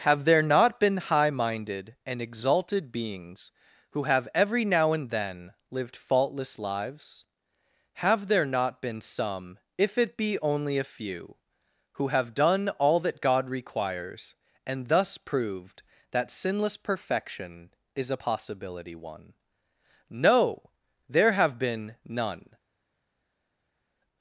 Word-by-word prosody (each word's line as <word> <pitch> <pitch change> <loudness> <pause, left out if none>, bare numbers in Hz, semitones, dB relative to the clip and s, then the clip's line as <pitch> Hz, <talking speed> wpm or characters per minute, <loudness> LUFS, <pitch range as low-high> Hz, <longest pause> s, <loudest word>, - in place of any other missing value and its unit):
Have 145 -1 +3
there 160 -1 +8
not 155 +10 +5
been 200 -2 +4
high 150 -4 +3
minded 110 -5 -4
and 125 -2 -5
exalted 135 - 0
beings 100 -6 -8 0.4
who 145 - -3
have 130 -3 +2
every 220 +5 +3
now 160 -5 +4
and 145 -6 -4
then 95 -5 -5 0.2
lived 130 -1 -6
faultless 135 0 0
lives? 105 +7 -7 0.7
Have 200 +3 +2
there 195 -7 +3
not 130 -1 -1
been 120 -3 -6
some, 95 -3 -2 0.2
if 205 +4 +1
it 235 0 +1
be 215 -2 -1
only 145 -2 -1
a - - -1
few, 105 -9 -10 0.6
who 140 - -2
have 130 -3 0
done 185 - +3
all 145 +4 +5
that 175 - -4
God 130 -1 +3
requires, 95 -8 -6 0.3
and 130 -1 -6
thus 190 +9 +3
proved 100 -9 -5 0.3
that 125 0 -2
sinless 205 +2 +1
perfection 90 - -5 0.3
is 135 -2 -2
a 135 - -2
possibility 90 -7 -6
one 80 -2 -16 0.8
No! - - +3 0.4
there 215 - +6
have 160 - +2
been 115 -3 -4
none. 115 -6 -5
130 Hz, 125 wpm, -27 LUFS, 110-160 Hz, 0.8 s, there